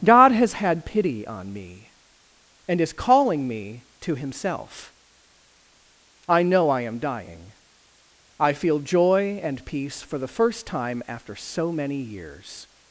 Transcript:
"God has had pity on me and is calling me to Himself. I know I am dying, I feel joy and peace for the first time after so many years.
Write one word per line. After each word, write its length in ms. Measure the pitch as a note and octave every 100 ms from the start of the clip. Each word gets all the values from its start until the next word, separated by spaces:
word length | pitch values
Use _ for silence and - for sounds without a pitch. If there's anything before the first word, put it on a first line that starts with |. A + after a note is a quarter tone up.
"God 280 | F3+ A#3+ C4
has 220 | A3+ A#3
had 320 | - G3 E3
pity 400 | - G#3+ F#3 A2+ G#2
on 260 | G#2+ F#2+
me 380 | G2+ F#2 F2+ A2 _ _ _ _ _ _ _ -
and 140 | F3
is 120 | D#3+
calling 540 | - - C4 C4+ D#3 B2+
me 380 | A2 G2+ A#2+ _ _
to 140 | -
Himself. 760 | C#3 C#3 - G3 D3 - - - _ _ _ _ _ _ _ _ _ _ _ _ _ -
I 160 | F3
know 260 | F3 F#3 D#3+
I 120 | C3
am 180 | A#2 A#2
dying, 540 | C#3+ A#2 E2+ E2 F2 - _ _ _ _ _ _ _ -
I 140 | D3
feel 260 | C#3+ F3 D3+
joy 600 | C#3+ F3+ F3+ F#3+ G3+ G3+
and 200 | D#3+ C3
peace 360 | - D3 C#3 -
for 160 | - C#3+
the 100 | C3
first 380 | - A#3 A3
time 380 | - D#3+ A#2+ A#2+ A#2
after 280 | A#2 -
so 360 | G#2 - - E3
many 300 | D#3+ C#3 C#3+
years. 680 | A#2+ G2+ D#2+ C#2+ - - - _ _